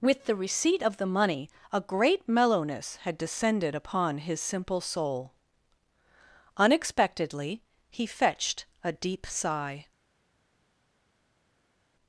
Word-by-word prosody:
With 270 +2 +3
the 225 - +2
receipt 315 - +2
of 220 -2 +1
the 195 - -2
money 185 -7 +1 0.2
a 205 - +2
great 240 - +2
mellowness 220 - +2
had 170 -3 -5
descended 165 -1 0
upon 165 0 -1
his 160 +1 -4
simple 185 -1 -2
soul. 135 -7 -4 1.2
Unexpectedly 190 - +2 0.3
he 235 -2 -4
fetched - - +1 0.2
a 170 - -1
deep 180 +4 -6
sigh. 145 -1 -3
185 Hz, 105 wpm, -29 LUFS, 155-220 Hz, 1.2 s, With